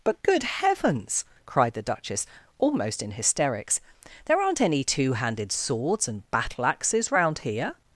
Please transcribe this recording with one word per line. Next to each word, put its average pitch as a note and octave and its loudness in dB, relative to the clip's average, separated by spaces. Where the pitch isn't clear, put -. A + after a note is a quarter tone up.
"But, - 0
good F#4 4
heavens!" C4 0
cried A#2+ 2
the A2 -6
Duchess, - -4
almost B3+ 0
in G#2 -8
hysterics, B2+ -2
"there E4+ 2
aren't F#4+ 0
any D#3 4
two C3 0
handed A2 -4
swords C#3+ -2
and G#2 -10
battle - -2
axes A3 0
round E3 2
here." C#3 -4